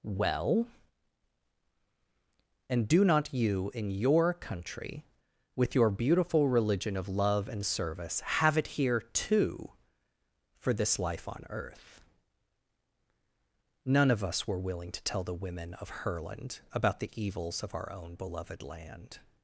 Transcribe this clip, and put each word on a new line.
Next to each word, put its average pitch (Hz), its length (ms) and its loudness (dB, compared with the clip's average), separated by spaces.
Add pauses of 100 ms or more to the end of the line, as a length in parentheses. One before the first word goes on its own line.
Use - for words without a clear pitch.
"Well? 101 640 0 (2000)
And 120 180 2
do 175 160 6
not 151 300 4
you 101 400 2
in 107 180 -4
your 151 420 4
country, - 720 -8 (500)
with 127 200 0
your 117 140 6
beautiful 147 580 2
religion 107 480 2
of 95 140 -4
love 101 380 2
and 101 200 -6
service 85 560 -4
have 156 360 2
it 151 100 0
here, 123 340 0
too - 680 0 (840)
for 127 160 -2
this 104 260 0
life 85 280 -4
on - 220 -12
earth?" - 520 -12 (1800)
None 135 260 6
of 104 120 2
us - 220 -4
were 92 140 0
willing 87 320 -4
to - 120 -10
tell 95 200 -2
the 90 100 -4
women 87 420 -6
of - 140 -12
Herland 90 680 -6 (120)
about 110 280 0
the 107 100 -4 (100)
evils 95 440 -4
of 104 100 -8
our - 180 -6
own 87 240 -10
beloved 85 460 -8
land. 82 580 -14 (240)